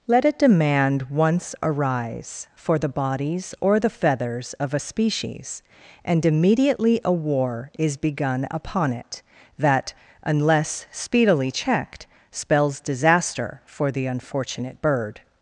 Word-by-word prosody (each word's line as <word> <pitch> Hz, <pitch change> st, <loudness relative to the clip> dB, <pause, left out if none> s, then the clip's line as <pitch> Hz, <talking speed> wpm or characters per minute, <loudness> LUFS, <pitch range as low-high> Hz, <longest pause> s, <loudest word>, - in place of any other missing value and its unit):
Let 245 Hz, +3 st, +4 dB
a 300 Hz, -, +6 dB
demand 145 Hz, -, +4 dB
once 160 Hz, +4 st, +1 dB
arise 130 Hz, -6 st, -3 dB
for 165 Hz, -2 st, 0 dB
the 155 Hz, -, -2 dB
bodies 140 Hz, +6 st, -3 dB
or 200 Hz, +3 st, +4 dB
the 235 Hz, -, +1 dB
feathers 125 Hz, -, -2 dB
of 145 Hz, 0 st, -5 dB
a 145 Hz, -, +1 dB
species, 220 Hz, +8 st, -3 dB, 0.4 s
and 170 Hz, -1 st, +1 dB
immediately 225 Hz, -, +4 dB
a 180 Hz, -, +2 dB
war 135 Hz, -6 st, -2 dB
is 155 Hz, -3 st, -1 dB
begun 140 Hz, -3 st, -2 dB
upon 160 Hz, -4 st, -2 dB
it 120 Hz, -, -11 dB, 0.4 s
that, -, -, +2 dB, 0.3 s
unless 155 Hz, +1 st, +1 dB
speedily 190 Hz, -, +2 dB
checked, -, -, -2 dB, 0.2 s
spells 145 Hz, -2 st, +1 dB
disaster 155 Hz, +1 st, +1 dB
for 145 Hz, -2 st, -3 dB
the 135 Hz, -1 st, -3 dB
unfortunate 130 Hz, 0 st, -6 dB
bird. 125 Hz, -9 st, -1 dB
150 Hz, 125 wpm, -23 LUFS, 135-175 Hz, 0.4 s, a